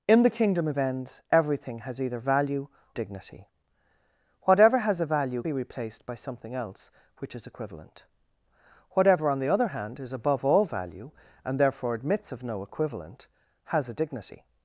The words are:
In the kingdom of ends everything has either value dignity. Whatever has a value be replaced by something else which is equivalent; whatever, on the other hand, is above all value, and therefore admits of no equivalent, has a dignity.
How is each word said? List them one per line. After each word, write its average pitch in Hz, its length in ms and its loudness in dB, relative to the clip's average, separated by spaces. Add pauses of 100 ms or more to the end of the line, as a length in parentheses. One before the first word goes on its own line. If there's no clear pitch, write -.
In 233 160 8
the 233 80 6
kingdom 185 360 2
of 143 100 -2
ends 131 440 -4 (100)
everything 147 480 2
has 123 220 -8
either 123 180 -4
value 139 480 0 (240)
dignity. 98 560 -10 (920)
Whatever 214 380 6
has 208 200 0
a 165 60 2
value 139 360 0
be 156 100 -2
replaced 123 520 -6
by 120 120 -8
something 120 380 -10
else 110 360 -8 (280)
which - 180 -10
is 117 100 -10
equivalent; 101 600 -12 (840)
whatever, 185 380 4
on 139 80 0
the 135 100 0
other 208 200 2
hand, 127 320 -8
is 127 120 -8
above 131 320 0
all 165 200 4
value, 92 480 -8 (320)
and 135 160 -4
therefore 127 340 2
admits 143 380 -4
of 123 100 -10
no 110 220 -6
equivalent, 110 640 -6 (380)
has 143 220 -2
a 117 60 -10
dignity. - 520 -6 (180)